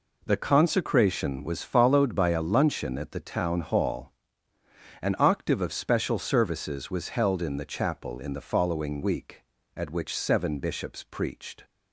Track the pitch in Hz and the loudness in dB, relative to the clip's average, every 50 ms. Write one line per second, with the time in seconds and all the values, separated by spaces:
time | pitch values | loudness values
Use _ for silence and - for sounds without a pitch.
0 | _ _ _ _ - - 104 - - - 143 143 160 160 - 165 156 - - 131 | _ _ _ _ 0 0 0 0 2 4 6 6 6 6 2 0 0 4 4 4
1 | 107 95 - - - 71 67 67 65 71 85 - - - - 123 120 127 139 143 | 4 4 2 0 -2 -2 -2 -2 -4 -4 -4 -4 -6 2 4 4 6 6 6 4
2 | 143 127 95 90 90 87 85 82 80 82 101 127 151 151 - - - 69 64 69 | 2 2 2 2 2 2 2 0 0 2 2 4 4 2 0 -2 -4 -4 -4 -4
3 | 76 - - 90 - - - 110 92 85 87 87 80 - 117 101 76 64 57 62 | -6 -6 -6 -10 -10 -6 -4 -2 0 0 0 -2 -2 0 0 0 2 0 -2 -6
4 | 67 - _ _ _ _ _ _ _ _ _ _ _ _ _ - - - - - | -10 -14 _ _ _ _ _ _ _ _ _ _ _ _ _ -20 -20 -20 -16 -4
5 | - 101 95 - 139 160 202 - - - 139 98 92 82 - - - - 123 113 | -2 -2 0 4 2 2 2 0 0 0 0 0 0 -2 -4 -8 0 0 0 0
6 | - - 98 87 - - - 123 113 85 82 - - 80 71 69 67 - 92 90 | 2 -2 -4 -4 -2 0 2 2 2 2 -2 -4 -4 -6 -6 -6 -6 -4 -4 -4
7 | 82 - - 123 113 98 95 85 85 78 69 71 76 - - - 104 90 78 _ | -4 -4 -2 0 0 2 0 0 -2 -4 -4 -6 -6 -8 -6 -4 -2 -4 -4 _
8 | - 64 60 64 64 71 69 69 - - - 98 90 90 85 78 76 73 73 73 | -8 -8 -8 -6 -6 -6 -6 -8 -6 -2 0 0 2 2 0 -2 -2 -2 -4 -2
9 | - 101 87 69 - - - - _ _ _ _ _ _ _ - 85 73 76 85 | 0 0 -2 -2 -4 -12 -20 -20 _ _ _ _ _ _ _ -8 -6 -4 -4 -4
10 | 82 - - - - - 123 98 82 80 76 69 73 82 71 - - 67 - - | -4 -4 -6 -6 0 0 0 0 2 -2 -2 -2 -2 -4 -4 -4 -10 -10 -10 -14
11 | - _ - - 95 69 - _ - - - - - _ _ _ _ _ | -18 _ -6 -4 -4 -4 -4 _ -16 -16 -16 -18 -20 _ _ _ _ _